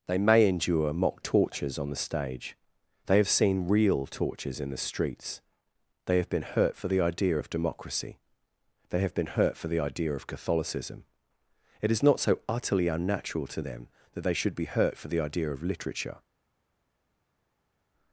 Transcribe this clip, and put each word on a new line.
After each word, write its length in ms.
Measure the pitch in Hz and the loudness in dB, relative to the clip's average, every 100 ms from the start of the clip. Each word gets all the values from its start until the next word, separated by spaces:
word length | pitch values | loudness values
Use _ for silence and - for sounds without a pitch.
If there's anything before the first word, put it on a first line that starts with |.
| - | -2
They 100 | 92 | 2
may 300 | 104 113 104 | 6 8 6
endure 460 | 90 - 82 76 | 4 0 2 0
mock 300 | 80 90 - | 0 -2 -2
tortures 540 | - 107 90 - 71 67 | 2 2 2 0 -6 -4
on 120 | 71 | -4
the 40 | |
stage; 600 | 71 - 78 67 64 - - _ _ _ _ | -6 -4 -4 -4 -6 -12 -18 _ _ _ _
they 120 | - 101 | 4 4
have 120 | 101 | 4
seen 380 | - 101 95 87 | 4 4 4 2
real 400 | 104 107 73 69 | 4 4 2 -2
tortures 520 | - 80 - 69 65 | -2 -2 -2 -8 -6
in 120 | 69 | -6
the 60 | 67 | -6
streets. 640 | - - 78 62 - - _ _ _ _ _ _ | -6 -2 -4 -4 -12 -14 _ _ _ _ _ _
They 120 | - 90 | 0 0
have 100 | 87 | 2
been 140 | 82 | -4
hurt 340 | 76 - 95 | -2 0 0
for 120 | - 92 | 0 -2
the 120 | 95 | 2
idea 380 | 85 85 95 | 2 2 0
of 140 | 78 - | 0 -2
Democracy. 680 | 82 82 - - - 55 - _ _ _ _ _ _ _ | -2 -2 -4 -10 -8 -8 -14 _ _ _ _ _ _ _
They 100 | 90 | 0
have 120 | 95 | 0
been 140 | - 78 | 0 -2
hurt 300 | - 92 - | 2 2 2
for 100 | 80 | -4
the 140 | 82 | -2
idea 320 | 73 69 78 | -2 -2 -2
of 140 | 71 - | -2 -8
Catholicism. 760 | - - 82 76 71 64 53 - _ _ _ _ _ _ _ | -8 -2 -2 0 -6 -8 -14 -18 _ _ _ _ _ _ _
It 100 | 107 | 0
is 100 | 110 | 4
not 200 | 143 - | 4 4
so 180 | - 95 - | 2 0 0
utterly 400 | 117 - 98 87 | -6 -2 0 0
unnatural 600 | 80 90 101 - 82 69 | 0 -2 -4 -4 -6 -4
to 140 | - | -6
them 300 | 69 58 58 _ _ | -8 -10 -14 _ _
that 120 | - | -4
they 100 | 90 | -2
should 200 | 85 104 | 0 -2
be 120 | 85 | -2
hurt 320 | 82 113 90 - | -2 2 2 0
for 100 | 78 | -4
the 140 | 82 | -2
idea 280 | 76 87 78 | -2 -2 -4
of 140 | 69 | -4
literature. 540 | 85 - - - - 50 _ _ _ _ _ _ _ _ _ _ _ _ _ _ _ _ _ _ _ | -4 -4 -6 -6 -10 -12 _ _ _ _ _ _ _ _ _ _ _ _ _ _ _ _ _ _ _